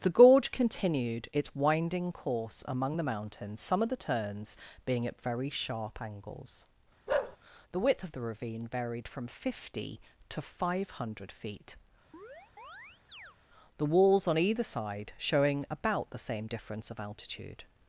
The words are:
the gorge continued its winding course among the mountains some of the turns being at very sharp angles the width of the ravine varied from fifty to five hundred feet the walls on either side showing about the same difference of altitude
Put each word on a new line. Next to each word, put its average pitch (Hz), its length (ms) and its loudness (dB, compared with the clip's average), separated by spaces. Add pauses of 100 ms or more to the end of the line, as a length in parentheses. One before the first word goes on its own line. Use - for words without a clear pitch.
the - 80 2
gorge 254 400 12
continued 135 800 0
its - 240 0
winding 165 560 2
course 113 560 -4
among 131 300 -2
the 170 80 -2
mountains 107 560 -6
some 196 240 2
of 226 60 -2
the 254 80 -4
turns 107 600 -4 (300)
being 120 220 0
at - 160 -8
very 127 260 -2
sharp 113 540 -6
angles 104 640 -10 (1040)
the 175 80 -4
width 247 240 2
of 170 100 -12
the 135 80 -8
ravine 113 460 -6
varied 120 420 -4
from 120 220 -8
fifty - 720 -8 (280)
to - 120 -6
five 185 500 -4
hundred 107 400 -8
feet - 460 -10 (2000)
the 151 80 -2
walls 190 420 6
on 156 100 4
either 220 260 2
side 104 540 -4
showing 143 500 2
about 175 440 -4
the 110 60 -8
same 110 280 -4
difference 110 460 -6
of 110 80 -10
altitude 101 640 -10 (240)